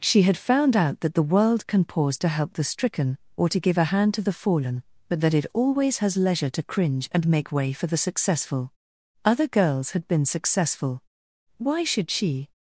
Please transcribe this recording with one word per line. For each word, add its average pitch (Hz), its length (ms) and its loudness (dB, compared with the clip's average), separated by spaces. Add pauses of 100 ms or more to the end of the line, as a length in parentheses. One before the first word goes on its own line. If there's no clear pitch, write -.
She - 220 4
had 185 140 4
found 269 380 2
out 160 260 0
that 160 120 -2
the 165 100 2
world 208 440 2
can 190 180 2
pause 143 320 -2
to - 100 -2
help 156 260 -2
the 156 100 -4
stricken, 139 540 -2 (180)
or 170 120 0
to 175 120 0
give 175 180 2
a 165 80 2
hand 202 320 2
to 208 60 -4
the 185 100 -2
fallen, 131 500 -2 (260)
but 165 120 -2
that 160 140 2
it 151 200 2
always 269 460 0
has 196 180 0
leisure 180 320 0
to - 140 -4
cringe 135 480 -2
and 165 160 2
make 156 240 2
way 135 200 0
for 151 140 -4
the 156 120 -2
successful. 143 720 -2 (520)
Other 240 240 2
girls 143 440 2
had 175 160 -4
been 151 180 2
successful. 147 760 -2 (560)
Why 302 260 -2
should 202 260 -2
she? 139 400 -4 (180)